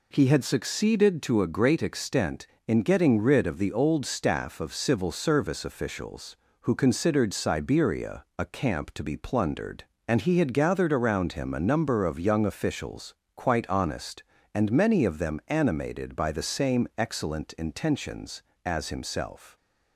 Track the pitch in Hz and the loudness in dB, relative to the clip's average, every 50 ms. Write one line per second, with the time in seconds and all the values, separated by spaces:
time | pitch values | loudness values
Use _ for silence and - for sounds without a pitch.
0 | _ _ - - 139 127 151 139 117 - 143 131 - - - - 208 220 226 196 | _ _ 4 4 6 6 6 4 4 0 -2 -2 -2 -4 -4 0 2 2 4 6
1 | 208 208 180 139 - - 123 104 95 85 76 82 113 135 165 156 107 85 - - | 4 4 4 0 -2 2 2 2 2 2 0 2 4 4 4 2 0 -4 -6 -8
2 | - - - 139 101 76 67 - - _ _ _ _ - 113 113 - - 185 190 | -8 -2 0 0 0 0 -4 -6 -12 _ _ _ _ 2 2 4 4 4 2 4
3 | 180 143 117 104 104 131 147 123 - 87 71 78 101 95 85 110 139 156 165 151 | 6 6 4 4 6 4 4 4 4 0 -2 0 -2 -2 0 2 2 2 2 0
4 | 123 - - - - 123 87 67 62 73 - - 82 73 - - - - 139 95 | -2 -6 -8 -2 0 0 0 0 -4 -6 -8 -8 -8 -8 -6 -4 0 0 0 0
5 | 92 85 - - - 165 151 143 95 80 71 - - 76 - - 76 67 - - | 0 -4 -6 -4 -2 2 2 2 0 -2 -6 -6 -8 -10 -8 -8 -8 -8 -6 -10
6 | 64 50 50 - - - - _ _ _ _ _ _ - 117 - 143 131 113 - | -10 -12 -12 -14 -16 -18 -20 _ _ _ _ _ _ -2 0 4 4 2 2 4
7 | - 175 147 147 120 101 - - - 104 85 78 76 - 135 165 160 110 76 62 | 0 2 2 2 2 0 -2 -4 -2 0 -2 0 0 2 2 2 2 2 0 -2
8 | 57 50 50 - - _ _ - 87 - - - - 123 90 73 71 - _ - | -6 -8 -10 -12 -16 _ _ -8 -8 -8 -6 -2 -2 0 0 -2 -4 -8 _ -8
9 | 78 76 73 - - - - 120 98 78 65 55 52 50 50 - - _ _ _ | -6 -6 -6 -8 -6 -2 0 0 0 0 -2 -4 -8 -10 -12 -14 -18 _ _ _
10 | _ - 117 113 101 175 180 175 175 131 110 139 147 170 190 180 185 156 151 123 | _ 0 0 2 2 2 2 4 2 2 2 2 2 2 2 2 2 2 2 2
11 | 120 117 104 95 90 82 - 78 67 65 67 67 82 104 143 165 160 139 123 107 | 2 2 2 2 0 0 -2 -4 -6 -4 -2 0 0 2 2 2 2 2 2 2
12 | 95 85 71 71 85 104 107 107 107 101 - - - 95 - - - 58 50 - | 2 0 -2 0 2 2 2 4 2 0 -2 -2 -4 -4 -2 -4 -10 -10 -10 -12
13 | - - - _ _ _ _ - - 135 123 117 107 - 92 98 92 - 65 62 | -16 -18 -20 _ _ _ _ -2 0 2 2 2 0 0 0 0 2 0 -2 -6
14 | - - - - - _ _ _ _ _ - 104 110 98 110 151 202 233 226 185 | -10 -14 -16 -16 -20 _ _ _ _ _ 0 0 0 2 4 2 4 4 4 4
15 | 123 95 78 76 85 78 78 73 _ - 143 160 156 117 82 71 67 60 65 - | 2 2 0 0 -2 -2 -2 -6 _ -4 0 2 2 2 2 0 -4 -6 -8 -8
16 | 65 65 - - 78 78 73 78 76 - - - 143 135 127 123 117 - _ - | -10 -8 -4 -2 -2 -2 -2 -4 -4 -4 -2 -2 0 2 2 0 0 -2 _ -4
17 | 110 - - - - 80 78 78 71 - - - 82 80 - - - 160 143 - | -4 -4 -4 -6 -4 -4 -4 -6 -6 -8 -8 -6 -6 -6 -6 -4 -2 -2 -2 -2
18 | - - 57 53 52 - - - _ _ _ _ _ 90 85 78 73 - 78 64 | -4 -10 -10 -10 -12 -12 -14 -16 _ _ _ _ _ -4 -4 -4 -4 -6 -8 -8
19 | - - - 92 65 50 50 - - - - _ _ _ _ _ _ _ _ | -8 -6 -6 -6 -6 -6 -10 -18 -20 -20 -20 _ _ _ _ _ _ _ _